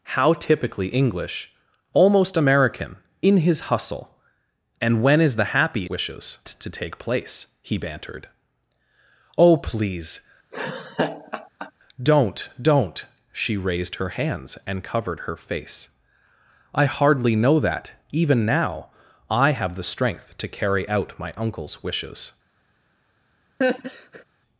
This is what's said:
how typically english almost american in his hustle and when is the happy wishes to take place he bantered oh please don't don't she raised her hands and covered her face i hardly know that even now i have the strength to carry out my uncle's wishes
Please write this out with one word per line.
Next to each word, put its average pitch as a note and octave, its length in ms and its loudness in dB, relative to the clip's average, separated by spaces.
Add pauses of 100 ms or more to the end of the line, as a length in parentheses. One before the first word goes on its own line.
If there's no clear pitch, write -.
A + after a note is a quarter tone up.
how C#3 300 2
typically B2 560 0
english F2+ 640 -2 (400)
almost F#3+ 440 6
american C3+ 600 2 (240)
in G3 160 6
his D#3+ 240 2
hustle - 560 -4 (640)
and A#2 220 2
when D3 180 6
is C#3+ 140 2
the G#2 180 -2
happy C3 360 0
wishes - 600 -8
to - 220 -10
take F2 280 -8
place - 500 -4 (140)
he - 160 -4
bantered - 520 -10 (1080)
oh E3+ 200 8
please G2 640 -4 (1800)
don't B2+ 480 2 (120)
don't B2 440 2 (260)
she - 260 -4
raised F2+ 380 -2
her F#2 140 -4
hands F#2+ 580 -6
and F#2+ 160 -4
covered G2+ 380 -4
her E2+ 160 -8
face - 540 -8 (840)
i C#3+ 120 4
hardly C3 500 2
know C3+ 240 4
that D#2+ 320 -4 (180)
even C#3+ 340 2
now A2+ 460 -2 (400)
i C3 220 2
have F#2+ 240 -4
the F2+ 80 -6
strength - 540 -4
to - 200 -8
carry G2 300 0
out G2+ 280 -2
my E2+ 200 -8
uncle's G#2+ 440 -6
wishes - 520 -8 (2250)